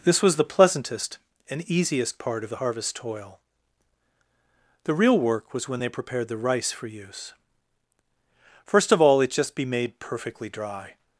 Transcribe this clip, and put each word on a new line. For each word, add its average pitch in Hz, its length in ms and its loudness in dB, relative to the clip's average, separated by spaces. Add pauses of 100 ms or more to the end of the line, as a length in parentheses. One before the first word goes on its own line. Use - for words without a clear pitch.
This 175 180 2
was 185 140 4
the 151 80 2
pleasantest 147 760 2 (300)
and 156 200 -8
easiest 160 480 -2
part 113 260 -6
of 107 80 -12
the 113 80 -10
harvest 117 400 -6
toil. 104 440 -12 (1500)
The 165 80 0
real 214 260 4
work 113 340 0
was 127 140 -6
when 127 140 -6
they 123 80 -4
prepared 120 400 -6
the 113 80 -8
rice 120 360 -2
for - 140 -12
use. 104 480 -16 (1300)
First - 260 4
of 185 80 4
all, 139 220 8
it 131 80 2
just - 260 -2
be 139 100 -4
made 120 340 -4
perfectly 113 500 -10
dry. 101 440 -12 (260)